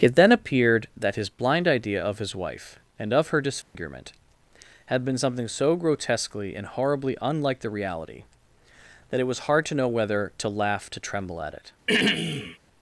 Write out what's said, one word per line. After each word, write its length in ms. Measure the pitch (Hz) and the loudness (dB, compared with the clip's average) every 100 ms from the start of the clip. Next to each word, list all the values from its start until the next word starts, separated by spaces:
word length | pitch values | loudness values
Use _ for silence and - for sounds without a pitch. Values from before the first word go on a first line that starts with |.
It 140 | 123 | 6
then 160 | 131 196 | 8 8
appeared 560 | 240 - 131 120 113 107 - | 6 4 4 6 4 0 -4
that 180 | 101 | -2
his 140 | 104 101 | -2 -6
blind 380 | _ 120 160 180 | _ 0 2 2
idea 340 | 127 107 98 | 2 0 -2
of 200 | 92 101 | -2 -4
his 140 | 101 | -6
wife, 460 | 95 82 58 - - _ - | -6 -8 -8 -16 -20 _ -10
and 140 | 107 | 0
of 160 | 131 160 | 2 2
her 140 | 156 | -2
disfigurement 720 | 139 - - - 80 65 - _ _ _ _ _ - - - | -2 -6 -14 -14 -12 -12 -18 _ _ _ _ _ -20 -20 -4
had 180 | 127 | -2
been 140 | 127 127 | 0 0
something 300 | 135 123 113 | 0 -2 -6
so 260 | - 139 175 | 0 2 2
grotesquely 800 | 165 143 - 117 - 107 98 98 | 0 0 0 -2 -2 -6 -6 -8
and 100 | 104 | -8
horribly 520 | - 135 143 135 - | -2 0 0 -2 -2
unlike 380 | 123 156 143 131 | -2 0 -2 -2
the 100 | 113 | -4
reality, 540 | 104 95 85 80 - - _ _ _ _ - - - _ | -4 -4 -6 -8 -14 -20 _ _ _ _ -20 -20 -20 _
that 100 | 127 | -2
it 80 | 127 | -2
was 120 | 123 | -2
hard 260 | - 151 156 | 2 2 2
to 100 | 147 | 0
know 140 | 127 | 0
whether 420 | 117 104 104 98 - | 2 0 0 -2 -4
to 100 | 110 | -4
laugh 420 | 104 104 101 - | 0 0 -2 -6
to 80 | - | -12
tremble 420 | - 101 92 85 | -8 -6 -6 -8
at 120 | 78 | -8
it. 180 | - - _ - 220 - 165 165 147 - - _ _ | -10 -20 _ -2 2 2 0 -4 -6 -10 -18 _ _